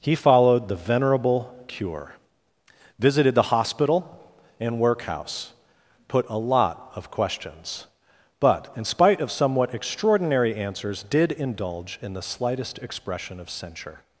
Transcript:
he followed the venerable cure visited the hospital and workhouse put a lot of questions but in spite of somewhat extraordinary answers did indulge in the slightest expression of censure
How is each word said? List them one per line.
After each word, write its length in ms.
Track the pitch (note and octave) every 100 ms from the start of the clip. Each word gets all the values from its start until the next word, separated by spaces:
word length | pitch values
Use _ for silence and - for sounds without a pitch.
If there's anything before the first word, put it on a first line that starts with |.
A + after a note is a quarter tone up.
he 140 | C#3+
followed 520 | D#3+ D3 B2+ B2 B2 G#2
the 80 |
venerable 760 | F#2 E2+ A#2+ C3+ C3+ B2 B2 A2+ - -
cure 480 | - G2 D#2 C#2+ - _ _ _ _ _ _ - -
visited 380 | C3 C#3+ C3+
the 80 | A#2
hospital 880 | - A2+ A2+ - C#3+ E3+ - - - _ _ _
and 200 | A#2 A#2
workhouse 720 | A#2 A#2 - D#2 - - - _ _ _ _ _ _
put 180 | B2+ -
a 100 | A2
lot 540 | A#2 B2+ F#2+ E2 -
of 160 | - -
questions 720 | - G2 - - D#2+ - - - _ _ _ _ _
but 340 | C3+ F2+ -
in 80 | -
spite 380 | G#2+ - F3+ F#3+
of 100 | C#3
somewhat 440 | - C#3 C3 B2
extraordinary 800 | A#2 - - G#3+ G#3 E3+ C3 A#2
answers 480 | G#2+ G2+ G2 G#2 G2
did 280 | - D3 E3
indulge 680 | D3 C3+ G#2+ F#2+ E2+ F2+ -
in 120 | G#2
the 100 | F#2+
slightest 560 | - - B2 B2+ A#2+ -
expression 600 | B2 - - F2+ - F2+
of 100 | E2+
censure 520 | - F2 D#2+ - D#2 _ _